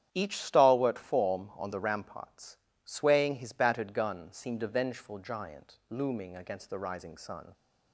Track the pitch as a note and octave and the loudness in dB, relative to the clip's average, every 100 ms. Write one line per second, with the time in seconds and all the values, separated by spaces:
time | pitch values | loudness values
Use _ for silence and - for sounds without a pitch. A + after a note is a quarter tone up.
0 | _ F3+ G3+ - - D#3+ C3+ B2+ B2 A2+ | _ -4 -4 -4 4 8 8 8 4 0
1 | - C3+ G2 F#2 G2 - G2 G2+ G#2+ G#2+ | -2 0 2 0 -6 -8 -6 -2 -2 -2
2 | - - - - - - _ _ - - | -6 -14 -16 -18 -20 -20 _ _ -16 0
3 | D3 D3 C#3+ C3+ A#2 - B2 A#2+ G#2 G#2 | 4 4 4 -2 -8 2 2 2 -4 -2
4 | G#2+ F2+ E2+ - B2+ A#2 A2 A#2 C3 A#2 | -2 -4 -12 -12 -6 -4 -2 -2 -2 -6
5 | - G#2 F#2+ A2+ F2+ D2 - - _ A#2+ | -12 -12 -8 -8 -8 -14 -20 -20 _ -4
6 | C#3 A#2 F#2 F2+ F2+ G2 - G2 F#2+ F2+ | -4 -4 -6 -12 -10 -12 -8 -6 -6 -6
7 | F2 D#2+ - E2+ F2+ F#2 _ _ _ | -10 -14 -12 -12 -14 -20 _ _ _